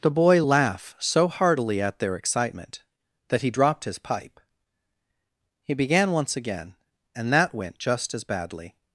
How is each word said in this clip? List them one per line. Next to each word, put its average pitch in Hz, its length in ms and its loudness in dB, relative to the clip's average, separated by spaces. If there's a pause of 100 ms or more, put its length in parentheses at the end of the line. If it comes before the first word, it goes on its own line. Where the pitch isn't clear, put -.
The 156 100 2
boy 170 320 6
laugh 139 580 2
so - 280 2
heartily 131 540 0
at 101 180 -2
their 95 160 -2
excitement, - 680 -6 (460)
that 123 120 0
he 131 80 0
dropped 139 360 0
his 98 120 -8
pipe. - 420 -8 (1200)
He 147 100 -4
began 160 380 2
once 151 240 -2
again, 98 400 -8 (400)
and 117 160 -4
that 165 220 2
went 98 240 -8
just - 360 -4
as 113 100 -10
badly. 85 520 -8 (180)